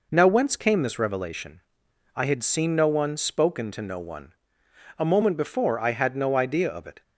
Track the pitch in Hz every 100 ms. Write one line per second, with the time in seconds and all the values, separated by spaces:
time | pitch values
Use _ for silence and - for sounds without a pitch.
0 | _ 160 185 220 269 - 220 208 127 -
1 | 107 98 90 82 80 82 _ _ _ _
2 | _ - 135 135 - - 165 160 156 151
3 | 147 151 - - 160 170 110 98 101 90
4 | 85 76 73 _ _ _ _ _ - -
5 | 160 190 214 151 147 - 170 113 117 117
6 | 131 131 135 131 131 156 180 85 82 -
7 | _